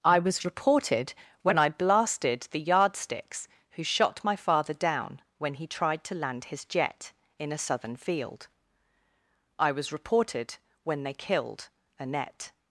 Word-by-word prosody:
I 175 Hz, -, +8 dB
was 185 Hz, +1 st, +1 dB
reported 275 Hz, +11 st, +2 dB, 0.3 s
when -, -, +5 dB
I 150 Hz, -1 st, +7 dB
blasted 185 Hz, -, +2 dB
the 155 Hz, -, -4 dB
Yardsticks 185 Hz, +5 st, +1 dB, 0.2 s
who 165 Hz, -, -8 dB
shot 220 Hz, +7 st, +2 dB
my 205 Hz, -1 st, +2 dB
father 155 Hz, -6 st, +2 dB
down 160 Hz, +1 st, -2 dB, 0.2 s
when 150 Hz, -2 st, -3 dB
he 160 Hz, +3 st, -10 dB
tried 155 Hz, -1 st, -1 dB
to 195 Hz, -, -6 dB
land 130 Hz, -7 st, -5 dB
his -, -, -10 dB
jet -, -, -1 dB, 0.3 s
in 150 Hz, 0 st, -6 dB
a 150 Hz, -, -4 dB
southern 120 Hz, -5 st, -3 dB
field. 145 Hz, -2 st, -5 dB, 1.1 s
I 155 Hz, -2 st, +5 dB
was 145 Hz, +1 st, -5 dB
reported 215 Hz, -, 0 dB, 0.3 s
when 150 Hz, -3 st, -3 dB
they 135 Hz, 0 st, -5 dB
killed -, -, -3 dB, 0.3 s
Annette." -, -, -6 dB
155 Hz, 145 wpm, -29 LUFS, 145-185 Hz, 1.1 s, I